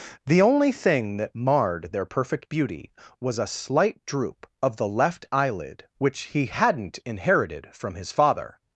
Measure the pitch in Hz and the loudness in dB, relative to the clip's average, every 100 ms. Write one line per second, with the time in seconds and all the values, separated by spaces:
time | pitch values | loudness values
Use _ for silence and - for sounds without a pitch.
0 | - - - 175 208 285 285 - 196 143 | -20 -14 2 6 6 6 4 2 2 2
1 | 104 101 107 113 127 143 104 85 85 101 | 0 -4 -6 -2 2 2 2 -2 -4 -4
2 | 95 - 127 160 - 151 131 80 - - | -2 -2 -2 -4 -4 -4 -2 -4 -14 -20
3 | - _ 127 110 104 - - 139 202 - | -20 _ -4 -2 -4 -6 -2 2 2 -2
4 | - 143 110 - - _ 135 110 107 104 | -8 -4 -4 -8 -20 _ -4 0 -2 2
5 | 151 175 - 135 139 95 69 - - _ | 0 0 -4 -2 -2 -4 -10 -14 -20 _
6 | 139 - - 147 127 - 233 160 92 - | -2 -2 -4 -2 -2 2 0 0 -6 -10
7 | - 104 165 185 95 76 - - 107 98 | -10 -4 2 2 2 -6 -14 -10 -10 -8
8 | 87 - 147 107 57 - _ | -4 2 2 2 -6 -16 _